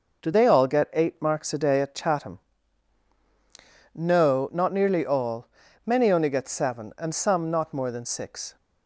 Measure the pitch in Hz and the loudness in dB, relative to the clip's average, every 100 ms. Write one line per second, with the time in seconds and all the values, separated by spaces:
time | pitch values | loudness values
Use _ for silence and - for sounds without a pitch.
0 | _ _ 160 190 240 147 131 147 - - | _ _ 0 4 6 6 4 2 0 0
1 | 165 _ 156 156 - 147 147 139 139 - | 0 _ -4 -2 -4 -2 0 2 0 -4
2 | 170 147 - 90 _ _ _ _ _ _ | -4 -4 -6 -16 _ _ _ _ _ _
3 | _ _ _ _ _ - _ _ _ - | _ _ _ _ _ -20 _ _ _ -8
4 | 170 175 151 131 135 170 180 196 196 180 | 0 4 4 2 -2 -2 -2 0 0 0
5 | 135 139 120 113 - _ _ _ - 247 | 0 -2 -2 -6 -12 _ _ _ -2 2
6 | 233 175 151 131 - - 139 117 107 - | 2 2 2 -2 -6 -4 -4 -4 -12 -10
7 | 165 160 208 180 165 165 156 143 127 120 | -8 -4 -2 0 0 -4 -4 -6 -6 -6
8 | 117 - 104 - - _ _ _ | -10 -10 -10 -12 -16 _ _ _